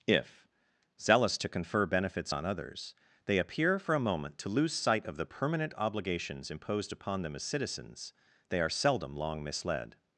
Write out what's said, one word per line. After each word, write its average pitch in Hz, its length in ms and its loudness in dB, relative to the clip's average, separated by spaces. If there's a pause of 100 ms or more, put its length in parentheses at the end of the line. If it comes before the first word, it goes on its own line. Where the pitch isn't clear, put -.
If, - 400 2 (520)
zealous 110 400 6
to - 100 -2
confer 98 360 0
benefits 92 480 0
on 71 140 -2
others, 85 500 -6 (300)
they 202 140 4
appear 165 400 2
for 165 160 0
a 147 40 2
moment 82 400 -2
to - 100 -6
lose 147 240 2
sight 110 320 2
of 76 120 -8
the 80 80 -2
permanent 156 520 -2
obligations 90 720 -2
imposed 101 400 -4
upon 95 320 -4
them 76 120 -4
as 69 80 -8
citizens, - 720 -8 (360)
they 92 100 0
are 82 100 2
seldom 90 460 0
long 78 280 -4
misled. 73 540 -4 (200)